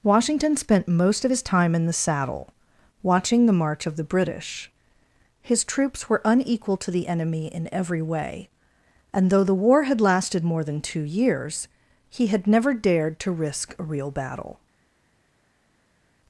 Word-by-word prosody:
Washington 285 +8 +3
spent 210 -10 +2
most 180 +7 +2
of 260 - +2
his 255 -1 +1
time 175 -6 +2
in 165 0 +1
the 170 - 0
saddle, 150 -5 -2 0.5
watching 190 +7 +4
the 215 - +5
march 155 -3 -1
of 165 -2 -6
the 160 - -3
British. 180 +2 -3 0.7
His 240 -3 +2
troops 275 -1 -3
were 215 - +2
unequal 220 -3 +1
to 195 - -7
the 180 -1 -3
enemy 160 -2 -3
in 165 -2 -7
every 175 -2 -3
way, 160 -1 -6 0.7
and 190 -2 +3
though 195 0 +5
the 195 0 +2
war 250 +10 +5
had 275 -3 0
lasted 185 -3 +2
more 165 -1 -1
than 150 -1 -6
two 160 -3 -5
years, 170 - -1 0.4
he 245 -2 0
had 210 -2 -1
never 230 +6 +4
dared 165 -8 0
to 190 - -3
risk 155 -4 -4
a 175 - -8
real 145 -3 -6
battle. 135 -2 -9
185 Hz, 160 wpm, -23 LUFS, 165-220 Hz, 0.7 s, the